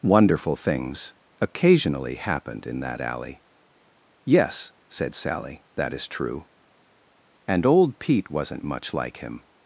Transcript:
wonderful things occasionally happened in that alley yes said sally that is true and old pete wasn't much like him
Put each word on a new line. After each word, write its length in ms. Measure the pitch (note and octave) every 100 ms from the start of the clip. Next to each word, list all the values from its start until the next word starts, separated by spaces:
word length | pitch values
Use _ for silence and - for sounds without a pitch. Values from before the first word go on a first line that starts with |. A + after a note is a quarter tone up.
wonderful 520 | G2 G#2+ G2+ D#2 -
things 580 | C#2+ - C2+ B1+ C#2 - _ _ _
occasionally 760 | - - F3 F3 - C2+ B1+
happened 500 | C2 - D#2 - G#1+
in 140 | A#1 B1+
that 220 | C2 B1
alley 420 | A#1+ A#1+ B1+ C2 _ _ _ _ _ _ _ _
yes 480 | - D#3 F#2 - - _ _
said 240 | - C#2+
sally 480 | - - D#2 B1+ D#2 _
that 180 | - C2+
is 140 | C2 -
true 400 | - B1+ C2+ - _ _ _ _ _ _ _ _ _ -
and 180 | F#2
old 340 | B2+ F3 E3 -
pete 300 | - B2 -
wasn't 340 | D2 C#2+ -
much 300 | C#2+ C2+ -
like 240 | D2 B1 -
him 260 | A#1+ A#1 _ _